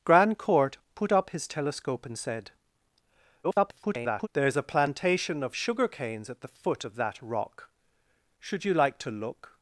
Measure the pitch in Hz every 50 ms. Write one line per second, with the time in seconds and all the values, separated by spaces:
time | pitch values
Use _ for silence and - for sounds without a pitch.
0 | _ - 165 175 202 214 214 - - - 185 147 135 135 - _ _ _ _ -
1 | 214 202 208 190 190 - - 156 - - - 156 143 147 143 - - - 131 120
2 | - 131 117 110 - 131 113 113 104 - _ _ _ _ _ _ _ _ _ _
3 | _ _ _ _ _ _ _ _ - 170 - 202 196 202 - _ - 208 - 120
4 | 120 123 107 98 - - _ 147 139 139 120 147 131 - - 151 143 143 139 -
5 | - 180 180 180 - - 165 147 139 120 - - - - 233 226 254 214 - -
6 | 131 113 113 107 110 - 120 _ - - _ _ - 185 156 - - 113 98 117
7 | 117 107 - - 127 110 117 107 104 - _ - - _ _ _ _ _ _ _
8 | _ _ _ _ _ _ _ _ - - 208 180 - 202 180 160 143 139 - _
9 | - 131 110 104 107 117 131 _ - - _ _